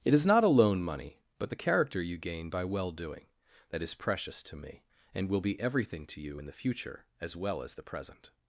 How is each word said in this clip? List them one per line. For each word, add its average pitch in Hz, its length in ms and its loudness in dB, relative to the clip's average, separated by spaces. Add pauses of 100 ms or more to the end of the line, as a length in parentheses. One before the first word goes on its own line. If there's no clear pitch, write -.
It 120 100 6
is 151 120 6
not 214 180 8
alone 110 380 8
money, 73 380 -6 (180)
but 101 120 -6
the 117 60 -6
character 170 480 2
you 87 160 -4
gain 82 320 -6
by 90 140 -4
well 92 280 -2
doing 80 340 -10 (440)
that 82 140 -4
is - 120 -4
precious - 480 -4
to - 120 -12
me, - 280 -14 (300)
and 95 160 -2
will 98 120 2
be 98 180 0
everything 113 480 -2
to - 140 -12
you 73 180 -8
in 73 80 -10
the 71 80 -10
future, - 540 -6 (160)
as 85 160 -8
well 87 260 -4
as 64 120 -10
the - 80 -12
present." - 480 -12 (180)